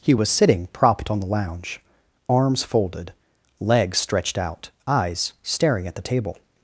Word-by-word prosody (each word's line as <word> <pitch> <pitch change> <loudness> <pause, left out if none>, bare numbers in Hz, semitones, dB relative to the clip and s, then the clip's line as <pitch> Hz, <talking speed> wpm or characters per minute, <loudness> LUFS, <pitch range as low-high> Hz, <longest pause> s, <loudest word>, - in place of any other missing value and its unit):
He 145 -4 +4
was 110 -4 +2
sitting 95 - +4
propped 105 - +2
on 105 - -1
the 95 - -6
lounge, 90 -4 -5 0.5
arms 130 +1 +3
folded, 95 -8 -3 0.5
legs 105 -3 +2
stretched - - 0
out, - - -6 0.2
eyes 85 -1 0
staring 90 - 0
at 90 - -10
the - - -9
table. 125 -3 -4
100 Hz, 155 wpm, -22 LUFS, 90-120 Hz, 0.5 s, He